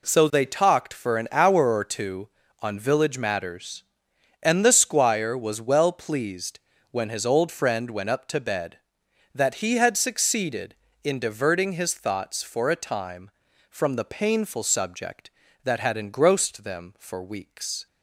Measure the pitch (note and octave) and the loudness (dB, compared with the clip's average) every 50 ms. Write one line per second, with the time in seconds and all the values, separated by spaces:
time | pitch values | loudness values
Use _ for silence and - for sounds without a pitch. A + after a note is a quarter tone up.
0 | _ - - E3+ D#3 D3+ D3+ C#3+ C#3 C3+ - - G3 G3 D#3+ B2 - - - - | _ 4 4 6 6 6 4 2 0 0 0 2 4 4 4 4 0 -4 -20 -8
1 | - B2 A2+ A2+ A2+ - - C#3+ E3+ G3 G3 F3 C#3+ A#2+ A2+ G#2+ G2+ _ - - | -4 -2 -2 -2 -2 -2 2 4 4 6 6 6 4 4 2 0 -2 _ -6 -6
2 | G#2+ G2 F#2+ F#2 G2+ _ _ _ _ _ _ _ - G#2+ G2+ G2+ G#2+ C3 C#3+ D3+ | -6 -6 -6 -8 -12 _ _ _ _ _ _ _ -6 -6 -6 -4 0 2 2 4
3 | D#3 D3+ C3 C3 A#2+ G#2+ G#2 G2 F#2 F2+ F2 F2 - - - - _ _ _ _ | 2 0 0 -2 -2 -2 -2 -2 -4 -6 -12 -12 -14 -16 -16 -16 _ _ _ _
4 | _ _ _ _ _ _ _ _ - E3 E3 F#3 G#3 B3 B3+ A3+ - - - D3 | _ _ _ _ _ _ _ _ 0 2 2 4 6 6 6 6 4 4 4 4
5 | C3 A#2 A2 A2 A2 A2+ B2 C3 A2+ G#2+ G#2+ A2 A2+ A#2 C#3 D3+ E3 F3+ F3 - | 4 4 4 2 -2 -4 -4 -4 -4 -6 -6 -4 -2 2 4 4 4 4 0 -4
6 | - - D#3 C#3 A#2 G2+ F#2 F2+ E2+ - _ - _ _ _ _ _ _ - A#2+ | -8 -4 -4 -4 -4 -4 -8 -8 -10 -12 _ -14 _ _ _ _ _ _ -6 -4
7 | A2+ G#2+ A#2 G#2+ - A#2+ C3+ D#3 E3+ E3 - - C#3+ B2+ A2+ A2+ B2 A#2+ A2 G2+ | -4 -4 -6 -4 0 2 4 4 2 0 -2 -2 0 0 0 0 -4 -6 -6 -6
8 | F#2+ G#2+ B2 - _ - - D3 A#2+ A2 G2+ F2+ E2+ E2+ - _ _ _ _ _ | -2 -2 -4 -4 _ -8 -8 -6 -4 -2 -4 -4 -4 -8 -14 _ _ _ _ _
9 | _ _ _ _ _ _ _ C3+ C#3 C3+ - - G#3+ A3 B3 A#3 A#3+ A#3+ G3+ - | _ _ _ _ _ _ _ 0 0 0 0 -2 -2 0 2 4 2 2 2 0
10 | - B3+ - - - - - A3+ F#3+ D#3 A2+ G2 F2+ G2+ - _ _ _ _ _ | -4 -2 -2 -2 -2 0 0 -2 -2 -4 -6 -8 -10 -10 -16 _ _ _ _ _
11 | - C#3+ C#3 B2+ B2 A2+ G#2+ A2 C3+ D3+ E3+ F3 F#3+ G3 F#3 D#3+ F3+ E3+ - - | -6 -4 -4 -2 -4 -6 -4 0 2 2 2 2 0 -4 -2 -4 -4 -4 -4 -4
12 | - G#2+ G2 F#2+ G2 - - - - - - A#2+ A#2 C#3+ E3+ - - - A#2 G#2 | -4 -2 -2 -2 -4 -6 -10 -10 -10 -8 -6 -2 -2 -2 -2 -2 -4 -6 -6 -6
13 | F#2+ F2+ F2+ F2 F#2 G#2+ _ _ _ _ _ _ _ _ _ - D#3+ C#3+ C3 A#2 | -6 -8 -12 -14 -16 -20 _ _ _ _ _ _ _ _ _ -2 -2 -2 0 -4
14 | G#2+ _ - - G#3 G#3+ A3 A3 G#3+ - - A#2 G#2 - - A2 F#2+ F2+ F#2 - | -6 _ -6 -2 0 0 0 0 -2 -4 -6 -6 -2 -2 0 0 -2 -6 -8 -10
15 | - F2 - - _ - _ _ _ _ _ _ _ B2+ A#2+ A2+ - B2+ G#2+ A2 | -12 -12 -12 -14 _ -20 _ _ _ _ _ _ _ -4 -2 0 -2 -2 -2 -2
16 | G#2 G2+ G#2+ B2+ D3 F3+ G3 F#3+ - - - - G#2 G#2+ F#2 F2 F2 F2+ _ _ | -8 -10 0 4 4 4 4 4 0 -4 -6 -10 -10 -8 -8 -8 -12 -16 _ _
17 | - - - F#2 F#2 F#2+ G#2+ G2 - _ _ - - - - - - _ _ _ | -14 -10 -10 -10 -8 -8 -10 -12 -12 _ _ -12 -10 -10 -10 -10 -12 _ _ _